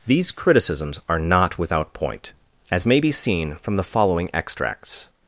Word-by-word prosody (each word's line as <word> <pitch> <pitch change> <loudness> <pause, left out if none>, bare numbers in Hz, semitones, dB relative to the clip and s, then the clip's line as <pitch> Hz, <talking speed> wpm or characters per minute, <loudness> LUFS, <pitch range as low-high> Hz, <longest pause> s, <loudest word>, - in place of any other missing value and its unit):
These 160 +9 +4
criticisms 75 -2 +1
are 85 -1 0
not 90 +2 +2
without 80 -2 -2
point, - - -7 0.4
as 90 +4 +1
may 130 +3 +6
be 155 +1 +3
seen 80 - 0
from 100 +3 -5
the 95 - 0
following 90 -3 0
extracts. - - -5
90 Hz, 160 wpm, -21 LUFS, 80-110 Hz, 0.4 s, may